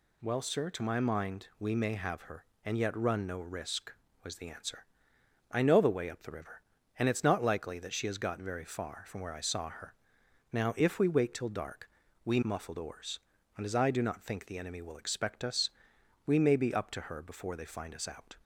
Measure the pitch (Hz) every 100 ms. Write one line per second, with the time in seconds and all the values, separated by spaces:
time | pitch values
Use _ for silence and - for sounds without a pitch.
0 | _ _ 113 123 - - 160 - 110 117
1 | 123 107 98 95 - _ 104 113 107 107
2 | 92 85 - 78 _ _ 107 113 113 107
3 | 117 110 95 90 87 90 80 - - -
4 | _ _ - - 85 78 - - - _
5 | _ _ _ _ _ 120 131 180 156 92
6 | 87 82 - 78 82 - _ _ _ -
7 | 127 120 147 185 120 104 90 90 90 -
8 | 104 98 98 85 95 87 80 - 80 -
9 | - 101 90 78 - - 82 - - _
10 | _ _ _ _ _ 117 113 117 165 -
11 | 185 147 120 - 120 101 71 - - _
12 | _ _ - 123 113 98 - 85 78 -
13 | - - _ _ _ - 104 120 135 127
14 | 117 - - 101 - 92 90 87 85 76
15 | - - 107 - 123 - - _ - _
16 | _ _ - 151 151 139 127 107 - 98
17 | - 78 80 - 92 85 80 - 82 -
18 | - 73 _ -